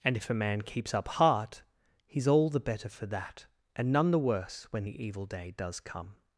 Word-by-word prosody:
And 130 -2 +3
if 110 - -8
a - - +2
man 105 -2 0
keeps 120 +2 -6
up 100 -2 0
heart, 130 -10 +4 0.4
he's 140 -1 -2
all 155 +2 +7
the 145 -2 +1
better 115 -3 -5
for - - -10
that, 100 -2 -7 0.3
and 120 +2 0
none 150 +5 +5
the 165 - +5
worse 110 -9 -2
when 110 -3 -4
the 105 +5 -8
evil 100 -3 -7
day 90 -2 -9
does 90 -2 -6
come. 95 +2 -11
110 Hz, 215 wpm, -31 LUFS, 100-135 Hz, 0.4 s, all